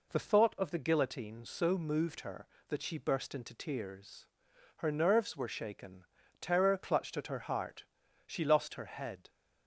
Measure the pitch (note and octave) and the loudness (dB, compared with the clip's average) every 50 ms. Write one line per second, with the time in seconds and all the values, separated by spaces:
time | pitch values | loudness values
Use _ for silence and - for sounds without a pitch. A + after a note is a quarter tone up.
0 | _ _ - D3 - - - G#3 F3 E3 - - F#3+ - - D#3+ B2 D#3+ D#3+ D3+ | _ _ -4 -4 0 6 6 6 6 6 4 -2 -2 -2 -2 -4 2 2 4 4
1 | C#3 B2+ - C#3+ A2 G#2+ A2 A#2 A#2 - - - E3+ E3+ F#3+ F3+ D#3+ D3+ D3+ D#3 | 4 2 0 -8 -8 -8 -10 -12 -12 -12 -4 0 0 0 0 0 0 0 0 0
2 | E3 E3 - - - A2+ F#2+ - - _ _ _ _ _ D#3 C#3+ - - E3 C#3+ | 0 0 -4 -6 -8 -8 -8 -8 -12 _ _ _ _ _ -6 -6 -4 -6 -8 -4
3 | - - C3+ C3+ - - - C3+ A#2+ - A#2+ - - E3 C#3+ B2 G2+ F#2+ F#2+ G2 | 0 0 0 0 -2 -6 -8 -8 -8 -10 -12 -10 -6 -4 -4 -4 -4 -6 -8 -12
4 | G2 - - - - _ _ _ _ _ _ - - - _ - - D#3 D3+ D3 | -14 -18 -20 -20 -20 _ _ _ _ _ _ -20 -20 -20 _ -4 -2 -2 0 4
5 | D#3+ F3+ G#3+ A#3 G#3 - - C#3+ B2+ A2+ - - A#2 G#2+ G2+ - - F#2+ F#2 F#2 | 4 6 6 4 4 0 -4 -4 -4 -4 -4 -6 -6 -6 -8 -10 -12 -16 -16 -18
6 | F2+ _ _ _ _ _ _ _ - - F3 F3+ F#3+ G3 G3 F#3 - - E3 C3+ | -20 _ _ _ _ _ _ _ -2 2 2 4 6 4 2 0 0 2 2 2
7 | - - - D3 - - C#3 B2 - - C3+ A2 F#2 - - - - _ _ _ | 2 0 -6 -6 -4 -4 -6 -6 -2 -2 -2 -2 -2 -4 -8 -16 -20 _ _ _
8 | _ _ _ _ _ - - - D#3+ C#3+ D#3 D3 - - - - A2+ - - - | _ _ _ _ _ -10 -4 -2 4 6 6 4 4 -2 -10 -10 -10 -10 -8 -8
9 | C#3 A#2+ G2 F#2 _ - _ _ _ _ _ _ _ | -8 -8 -8 -10 _ -20 _ _ _ _ _ _ _